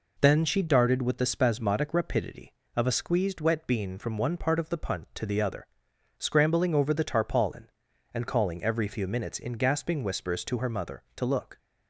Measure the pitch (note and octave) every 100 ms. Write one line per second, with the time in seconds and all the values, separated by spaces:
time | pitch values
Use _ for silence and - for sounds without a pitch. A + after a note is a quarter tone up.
0 | _ _ C#3+ D3+ D#3+ G3 E3+ C3+ A#2+ B2+
1 | B2 - B2 - B2 A2+ A2 G#2+ D3 E3+
2 | - A2 F2+ - - _ _ - A#2+ -
3 | - F3 F#3+ F#3 D#3 D#3+ - A#2+ G2 F#2+
4 | A#2+ G#2+ B2+ F3 - E3 D#3+ D#3+ - F2+
5 | - - G#2 G#2 G#2 - - _ _ _
6 | _ _ - D3+ D3+ E3 F3+ D3+ C#3+ D3+
7 | D3+ A2+ A2 B2+ G2+ - - _ _ _
8 | _ A#2+ A#2 B2+ G2 E2+ G2 A2 G#2 -
9 | F#2 A#2 F2+ - - A2+ B2+ C#3+ - D#3+
10 | G#2+ - - G#2+ - A#2+ B2 A2 F2 C2+
11 | _ - B2 C3+ - - _ _